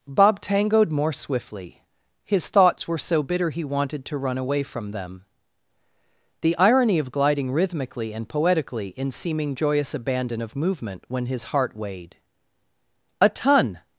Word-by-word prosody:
Bob 200 +8 +5
tangoed 210 -1 +3
more 150 +1 0
swiftly. 110 -10 -6 0.4
His 195 -5 0
thoughts 185 -3 +5
were 165 0 -2
so 160 +1 0
bitter 175 +3 -1
he 165 +2 -5
wanted 140 0 -3
to 145 - -4
run 130 -2 -3
away 140 +2 -1
from 115 -6 -8
them. 95 -2 -9 1.2
The 165 +1 +1
irony 215 +1 +5
of 140 -5 -2
gliding 140 -1 +1
rhythmically 135 - -2
and 110 0 -7
poetically 150 - 0
in 135 +1 -3
seeming 155 -1 -3
joyous 145 +1 0
abandon 125 -3 -3
of 115 +2 -7
movement 140 - -3
when 125 0 -3
his 125 -2 -5
heart 130 -6 -1
weighed 95 -5 -9 1.0
a 205 - +8
ton! 195 - +2
140 Hz, 150 wpm, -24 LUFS, 120-170 Hz, 1.2 s, a